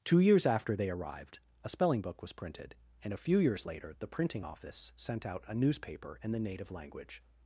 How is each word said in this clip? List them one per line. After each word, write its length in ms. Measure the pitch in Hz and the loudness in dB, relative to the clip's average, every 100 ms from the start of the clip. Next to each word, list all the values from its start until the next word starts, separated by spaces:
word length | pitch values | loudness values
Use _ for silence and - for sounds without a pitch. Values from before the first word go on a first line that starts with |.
Two 160 | - 170 | 6 8
years 260 | 190 196 | 8 8
after 300 | 139 110 - | 6 2 0
they 140 | 104 98 | 0 0
arrived 500 | 90 78 73 - - _ _ | -2 -6 -10 -14 -20 _ _
a 60 | - | -8
spelling 320 | - 180 120 | 2 2 2
book 200 | 90 - | -2 -8
was 120 | - | -12
printed, 420 | - 87 76 69 - - _ | -8 -10 -10 -14 -16 -20 _
and 100 | 104 | -8
a 40 | 98 | -6
few 200 | - 196 | 2 4
years 280 | 156 98 | 4 2
later 300 | 90 80 78 - | -6 -10 -12 -10
the 80 | 104 | -8
printing 380 | - 165 - | -2 -2 -2
office 500 | 78 78 - - - | -6 -10 -10 -10 -10
sent 300 | - - 113 | -8 -6 -4
out 180 | 101 92 - | -6 -8 -6
a 80 | |
newspaper 640 | 113 135 151 - 78 - 76 | 2 2 2 -6 -10 -12 -10
in 80 | 107 | -4
the 80 | 113 | -4
native 320 | 107 92 98 | -4 -6 -8
language. 520 | 90 71 71 - - _ _ | -10 -10 -14 -16 -18 _ _